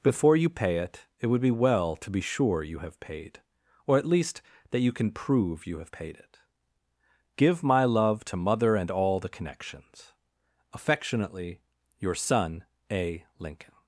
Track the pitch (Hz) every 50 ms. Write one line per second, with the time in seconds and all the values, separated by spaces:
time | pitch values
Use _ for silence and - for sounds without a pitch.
0 | - 135 117 - - 151 156 160 165 170 170 - 120 90 85 85 87 - - -
1 | - _ _ _ - 113 120 123 127 131 120 113 120 131 120 98 87 82 78 -
2 | - 107 98 98 - - - - 143 113 90 80 78 78 80 - - 80 - _
3 | - - 80 76 80 104 - - _ _ _ _ _ _ _ _ _ - 135 139
4 | - 160 170 180 165 - - - _ _ - - _ _ - 127 123 123 120 -
5 | 120 104 107 - - - 139 127 101 87 82 80 - 90 85 78 80 - - -
6 | 82 80 78 - - _ _ _ _ _ _ _ _ _ _ _ _ _ _ _
7 | _ _ _ _ _ _ _ - 143 165 180 170 - 139 131 131 131 123 117 110
8 | 110 110 107 107 - - - 90 87 101 110 110 117 113 110 104 92 87 92 95
9 | 95 95 95 95 95 92 - - 87 73 67 _ - - - - _ _ _ -
10 | - - _ _ _ _ _ _ _ _ _ _ _ _ - - - - 151 -
11 | - - - 117 104 - - 92 87 87 85 _ _ _ _ _ _ _ _ _
12 | 101 92 85 - - - 131 113 92 80 80 85 - _ _ _ _ _ 107 95
13 | 87 85 82 80 _ _ _ _ 87 78 73 _ - - _ _ _